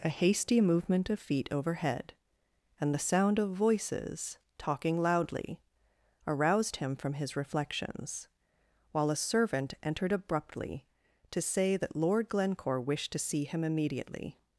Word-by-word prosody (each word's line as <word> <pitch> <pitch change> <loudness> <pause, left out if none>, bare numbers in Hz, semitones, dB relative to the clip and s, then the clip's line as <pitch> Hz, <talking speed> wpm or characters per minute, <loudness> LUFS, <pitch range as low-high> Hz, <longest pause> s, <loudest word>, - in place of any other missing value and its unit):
A 160 - +2
hasty 205 - +4
movement 185 +1 +3
of 210 - 0
feet 140 - -2
overhead, 145 -2 -2 0.7
and 145 -1 +1
the 145 - 0
sound 200 +4 +4
of 210 -2 +2
voices 210 +2 0 0.2
talking 155 +2 -1
loudly, 170 -1 0 0.7
aroused 165 +9 +3
him 135 -3 -3
from 140 +1 -4
his 140 -2 -5
reflections, 145 +1 -4 0.6
while 150 -1 +2
a 150 - +1
servant 205 - +1
entered 170 +6 0
abruptly 165 -6 -4 0.5
to 175 - -1
say 190 +3 +2
that 175 -4 -4
Lord 205 +8 +2
Glencore 190 -10 0
wished 145 +4 -2
to - - -3
see 150 0 0
him 165 +3 -4
immediately. 155 -3 -3
165 Hz, 135 wpm, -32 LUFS, 145-190 Hz, 0.7 s, hasty